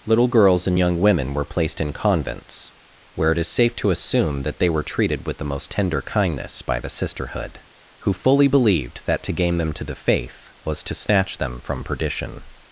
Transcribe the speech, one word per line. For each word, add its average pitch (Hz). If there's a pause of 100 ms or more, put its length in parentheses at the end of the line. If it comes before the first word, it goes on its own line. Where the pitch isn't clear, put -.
Little 113
girls 101
and 92
young 90
women 82
were 71
placed -
in 73
convents, 71 (440)
where 80
it 78
is 85
safe -
to 104
assume 80
that 71
they 90
were 78
treated 82
with 76
the 73
most 69
tender 87
kindness 82
by 62
the 69
sisterhood, - (400)
who 98
fully 139
believed 104
that 82
to -
gain 87
them 80
to -
the 71
faith - (120)
was 78
to -
snatch -
them 64
from 67
perdition. 73 (280)